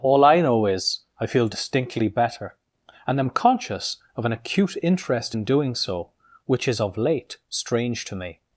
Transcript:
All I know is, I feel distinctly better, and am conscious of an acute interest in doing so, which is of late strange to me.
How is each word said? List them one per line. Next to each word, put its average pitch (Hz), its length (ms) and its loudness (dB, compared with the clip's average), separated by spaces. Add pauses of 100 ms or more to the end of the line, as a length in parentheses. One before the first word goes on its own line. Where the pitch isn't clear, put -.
All 139 220 6
I 160 160 8
know 120 240 4
is, 95 360 -2 (180)
I 113 80 -2
feel 120 200 2
distinctly 120 600 -4
better, 107 480 -4 (500)
and 139 140 0
am 135 100 0
conscious - 680 0 (180)
of 110 100 -6
an 117 60 2
acute - 500 -2
interest 165 540 -2
in 110 120 -4
doing 135 300 0
so, 90 360 -6 (360)
which 127 220 0
is 120 120 -2
of 101 160 -2
late 131 420 -2 (120)
strange 120 540 -4
to - 100 -10
me. 90 240 -10 (200)